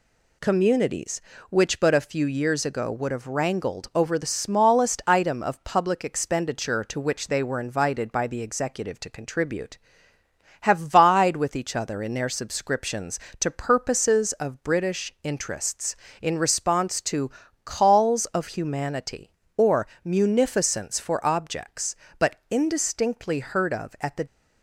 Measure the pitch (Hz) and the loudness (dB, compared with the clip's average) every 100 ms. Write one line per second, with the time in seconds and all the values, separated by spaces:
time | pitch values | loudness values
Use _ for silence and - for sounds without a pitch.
0 | _ _ _ _ - 190 196 254 185 85 | _ _ _ _ 0 2 4 4 0 -4
1 | - - - - - 185 185 - 165 151 | -8 -14 -14 -20 -2 2 2 2 2 2
2 | - 160 143 135 151 151 151 127 120 117 | 0 -2 -2 0 0 0 -2 -4 -6 -4
3 | 139 131 127 139 165 190 143 92 - 170 | -6 -6 -4 -2 0 0 -2 -6 -4 -2
4 | 160 165 151 - - 208 220 240 247 - | 0 0 -2 -6 -2 4 6 6 2 -2
5 | - 180 175 127 117 - - 190 180 175 | 2 2 2 -2 -4 -6 -2 -2 0 -4
6 | 156 - - 170 160 135 - 113 107 143 | -4 -6 -2 -2 -2 -4 -2 -2 -2 -4
7 | 143 143 - 139 127 127 120 135 143 123 | -2 -4 -2 -2 0 -4 -4 0 0 0
8 | 113 123 123 120 113 - 131 - 101 85 | -2 -2 -2 -4 -6 -6 -6 -6 -8 -8
9 | - - - - 156 101 64 - _ _ | -14 -14 -6 -4 -2 -4 -10 -16 _ _
10 | _ _ _ _ _ _ 208 180 160 175 | _ _ _ _ _ _ 2 2 6 8
11 | 170 190 185 156 147 131 123 123 110 101 | 8 8 4 2 -2 -2 -4 -6 -4 -6
12 | 110 123 127 - 113 - - 131 - 110 | -4 -2 -2 -4 -8 -8 -4 -4 -2 -6
13 | 87 - - - 170 - - 247 254 247 | -8 -12 -14 -4 -4 -4 2 2 2 0
14 | - 220 214 - 147 127 - 170 185 180 | 4 2 2 -4 -8 -6 0 0 0 -4
15 | - _ 151 143 - 73 - - - - | -10 _ -6 -6 -6 -6 -6 -6 -10 -10
16 | - - 160 165 160 - - 175 180 - | -20 -6 -4 0 0 0 2 0 0 -4
17 | - 151 135 - - _ - - 196 202 | -4 -4 -4 -8 -20 _ -14 2 6 6
18 | 226 233 - 175 - - 156 139 143 139 | 6 0 0 -4 -4 -6 -4 -2 -2 -4
19 | - - - _ _ - 220 139 - - | -8 -14 -16 _ _ 2 4 4 0 -10
20 | 175 185 202 220 254 208 - 110 95 - | -2 2 2 2 2 2 0 -4 -6 -8
21 | - 165 147 165 160 156 - - - - | -4 -2 0 -2 -4 -10 -10 -10 -10 -10
22 | - - 147 - _ 226 311 311 - - | -20 -2 -2 -2 _ 0 0 0 -4 -2
23 | 233 233 - 151 - 190 185 113 - - | -2 -2 -4 -4 -2 -2 -2 -4 -8 -8
24 | 143 - 147 _ _ _ | -8 -6 -8 _ _ _